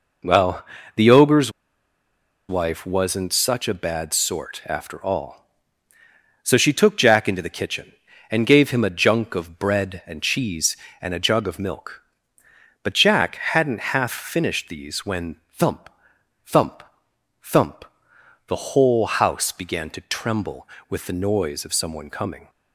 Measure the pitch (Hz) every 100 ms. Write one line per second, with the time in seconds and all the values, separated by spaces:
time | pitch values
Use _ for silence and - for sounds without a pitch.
0 | _ _ 87 95 90 90 - - - -
1 | 110 131 147 151 120 - _ _ _ _
2 | _ _ _ _ - 92 82 80 92 92
3 | 92 98 92 - - 127 - 92 87 82
4 | 80 - - 85 67 - - 76 - 82
5 | 95 92 69 - _ _ _ _ _ _
6 | _ _ _ _ - 123 151 139 208 208
7 | 123 107 - 90 85 - 95 - 78 _
8 | _ - _ 110 113 147 135 123 104 87
9 | 113 113 110 92 82 82 101 101 95 92
10 | - 78 - - 117 82 - - - -
11 | 90 87 90 110 98 85 95 - - -
12 | _ _ _ _ _ _ _ _ 101 -
13 | 196 202 123 - - 160 151 107 - 139
14 | 123 - - 165 139 - - 78 71 -
15 | 101 92 85 78 _ - 156 78 - _
16 | _ _ _ _ - 156 - - - _
17 | _ _ _ _ - 156 82 - - _
18 | _ _ _ _ _ 90 - 139 131 117
19 | 104 - 101 73 - - 90 90 78 -
20 | _ - 117 110 85 65 - - _ 95
21 | - 90 101 104 80 71 - - 85 78
22 | 73 - 101 73 - _ _